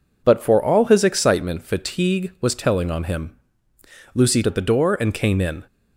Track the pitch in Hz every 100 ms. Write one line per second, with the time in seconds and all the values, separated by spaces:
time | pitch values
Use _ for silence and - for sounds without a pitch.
0 | _ _ - 117 - 110 - 185 233 214
1 | 190 - 123 92 90 82 - 95 - -
2 | 180 190 185 _ 123 - - 95 87 80
3 | 80 85 80 _ _ _ _ _ _ -
4 | - 123 123 120 107 95 92 117 165 202
5 | 110 - 110 95 87 78 - _ _